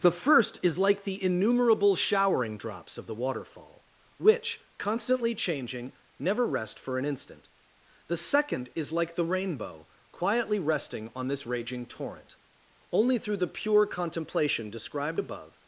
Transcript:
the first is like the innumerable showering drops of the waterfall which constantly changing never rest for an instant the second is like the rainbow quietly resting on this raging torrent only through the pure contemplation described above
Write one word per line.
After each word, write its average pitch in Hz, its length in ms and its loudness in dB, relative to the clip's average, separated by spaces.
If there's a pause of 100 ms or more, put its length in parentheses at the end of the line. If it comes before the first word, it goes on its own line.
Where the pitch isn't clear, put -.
the 175 100 6
first 262 520 2
is 165 160 2
like 196 240 2
the 196 200 -4
innumerable 202 720 4
showering 160 600 2
drops 101 400 -8
of 95 80 -10
the 104 140 -8
waterfall 113 680 -6 (320)
which - 420 4 (200)
constantly 233 560 0
changing 131 560 -4 (260)
never 208 300 0
rest 127 320 -2
for 127 180 -4
an 131 80 -2
instant 123 440 -6 (580)
the 170 100 0
second 165 560 0
is 151 180 -4
like 165 220 0
the 170 180 -2
rainbow 120 540 -4 (260)
quietly 214 480 0
resting 135 560 -2
on 127 120 -4
this 139 180 -2
raging 123 400 -4
torrent 107 500 -10 (560)
only 240 280 4
through 208 180 -2
the 170 160 -2
pure 208 320 4
contemplation 160 880 -2
described 143 500 -4
above 98 380 -8 (100)